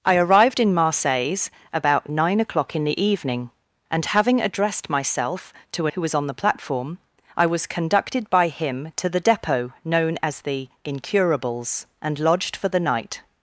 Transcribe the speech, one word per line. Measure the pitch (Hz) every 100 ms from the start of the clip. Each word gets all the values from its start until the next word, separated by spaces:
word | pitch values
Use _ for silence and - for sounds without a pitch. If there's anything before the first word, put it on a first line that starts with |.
I | -
arrived | 180 175 196 247 254
in | 214
Marseilles | 175 160 - 147 131 127 196 - _ _
about | 156 147 143 -
nine | 151 165 208
o'clock | 220 165 139
in | 160
the | 151 -
evening, | 208 202 139 123 123 _ _ _ _
and | 160
having | - 208 214 247
addressed | 202 - 202 - -
myself | 143 135 - 123 180 - - _
to | -
a | 156
who | 180
was | 160
on | 151 143
the | 131
platform, | 202 - - 131 135 175 _ _ _ -
I | 170
was | 170 -
conducted | - 165 202 - 254 214
by | 180 175
him | - 151 127 156 -
to | 180
the | 175
depot, | 226 220 - 131 123 -
known | 160 165 160 165
as | 156 -
the | 143 139 131 _ 151
"Incurables," | 139 - 202 180 143 123 120 120 - - _
and | 156 147
lodged | 156 180 - -
for | 190
the | 185
night. | 165 117 - - _ _